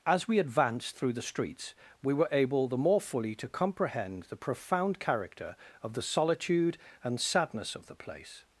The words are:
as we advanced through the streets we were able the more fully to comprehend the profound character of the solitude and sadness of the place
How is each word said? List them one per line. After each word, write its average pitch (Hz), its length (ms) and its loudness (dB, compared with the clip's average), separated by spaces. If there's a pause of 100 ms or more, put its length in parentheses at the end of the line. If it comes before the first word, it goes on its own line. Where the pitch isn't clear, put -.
as 175 220 4
we 226 120 4
advanced 123 560 2
through 127 180 0
the 120 80 -6
streets - 540 -6 (260)
we 135 100 0
were 147 200 4
able 135 360 4
the 123 100 -2
more 170 220 4
fully 110 360 -2
to - 120 -10
comprehend 117 760 -2
the - 120 -12
profound 185 640 -2
character 95 560 -2 (280)
of 113 100 -6
the 120 80 -4
solitude 170 800 2 (240)
and 123 180 -2
sadness - 540 -2
of - 100 -14
the - 100 -16
place - 500 -14 (160)